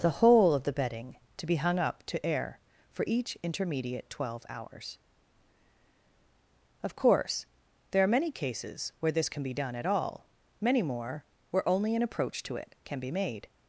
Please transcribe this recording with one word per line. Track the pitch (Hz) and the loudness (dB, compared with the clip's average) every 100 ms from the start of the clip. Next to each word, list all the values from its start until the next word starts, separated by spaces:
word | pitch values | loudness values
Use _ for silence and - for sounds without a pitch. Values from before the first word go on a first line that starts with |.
The | 170 | 2
whole | - 233 240 185 | 6 8 10 8
of | 139 | 4
the | 139 | 0
bedding | 131 127 113 123 - _ - | -2 -2 -4 -12 -16 _ -10
to | |
be | 156 165 | -2 0
hung | 170 180 | 2 0
up | - - - | -2 -4 -8
to | - | -4
air | 170 143 123 - _ _ _ | -2 -2 -4 -10 _ _ _
for | - - | -6 -2
each | 233 240 - | -2 -4 -6
intermediate | 170 160 185 139 123 123 - | -6 -4 -2 -2 -4 -6 -8
twelve | - 127 117 - | -6 -6 -6 -10
hours. | 117 113 113 - - _ _ _ _ _ _ _ _ _ _ _ _ _ _ _ _ _ _ | -12 -12 -14 -16 -16 _ _ _ _ _ _ _ _ _ _ _ _ _ _ _ _ _ _
Of | 196 - | -8 2
course | 254 190 - - - _ _ _ _ | 4 4 2 -6 -10 _ _ _ _
there | 190 | 2
are | 190 | 4
many | 240 330 | 4 0
cases | - 139 113 - - - _ | -2 -4 -4 -8 -8 -10 _
where | 160 | 0
this | 156 156 | 0 -2
can | 151 | -4
be | 131 | -4
done | 127 135 120 | -4 -4 -4
at | 156 | -2
all | 196 - - _ _ _ _ | 0 -2 -8 _ _ _ _
many | 220 262 | 2 2
more | 160 120 120 147 _ _ _ | 2 -2 -6 -8 _ _ _
where | 185 - | 0 2
only | 185 214 | 2 2
an | 226 | 0
approach | 233 - 127 - | 0 0 -2 -2
to | - 120 | -6 -8
it | - _ - | -8 _ -8
can | 139 | -6
be | 127 | -4
made. | 175 180 110 - _ | -2 -2 -4 -12 _